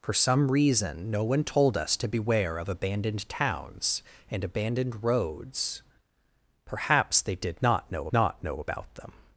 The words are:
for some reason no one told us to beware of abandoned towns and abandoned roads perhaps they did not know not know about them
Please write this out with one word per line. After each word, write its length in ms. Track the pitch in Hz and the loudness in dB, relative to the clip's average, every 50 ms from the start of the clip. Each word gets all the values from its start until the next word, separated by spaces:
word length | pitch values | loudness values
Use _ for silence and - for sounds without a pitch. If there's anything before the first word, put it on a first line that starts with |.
for 120 | - - 104 | -4 -2 0
some 380 | - - 127 127 139 147 131 | 0 2 4 4 4 4 4
reason 600 | 135 143 147 143 127 107 107 82 71 80 90 113 | 4 4 4 4 4 4 0 -2 -4 -6 -6 -2
no 120 | 107 101 110 | -2 0 0
one 200 | 110 131 151 151 | 2 2 0 0
told 340 | - - 151 143 135 104 | 2 4 4 4 4 4
us 180 | 85 76 - - | 2 0 -2 -2
to 100 | - - | -2 -2
beware 500 | 104 110 113 107 117 113 110 95 85 82 | -2 -2 0 2 2 2 2 2 0 -2
of 100 | 82 82 | -4 -4
abandoned 640 | 98 95 85 95 95 101 104 101 110 107 104 - - | -4 -4 -2 -2 -2 0 0 -2 -2 -2 -4 -6 -8
towns 720 | - - 147 127 92 69 69 - - - - - - - - - - - - - | -4 -2 -2 -2 -2 -4 -8 -12 -10 -4 -4 -2 -2 -4 -6 -12 -20 -20 -10 -8
and 140 | - 98 98 | -6 -4 -4
abandoned 600 | 92 - 110 104 113 120 123 127 127 117 104 107 | -4 -2 -2 -2 0 0 0 -2 -2 -4 -2 0
roads 800 | 117 123 123 95 80 78 73 - 131 - - - - - - - _ _ _ _ _ _ _ _ _ _ _ _ _ _ _ _ | 0 2 2 0 -2 -4 -8 -12 -10 -6 -6 -6 -6 -6 -10 -16 _ _ _ _ _ _ _ _ _ _ _ _ _ _ _ _
perhaps 560 | - - 101 - - 151 139 - - - - | -12 -8 -8 2 2 4 4 4 2 0 0
they 140 | - - 95 | 0 0 -6
did 260 | - - 90 80 - | -4 -4 -6 -4 0
not 300 | 123 120 113 87 - - | 2 2 2 2 -2 -6
know 160 | 90 78 71 78 | -6 -6 -4 0
not 320 | 117 120 113 82 - - - | 2 2 2 2 0 -4 -6
know 160 | 80 69 71 | -6 -6 -6
about 340 | - - - - - - - | -6 -6 -8 -8 -10 -14 -16
them 180 | - - - - - - - _ | -16 -16 -16 -18 -20 -20 -20 _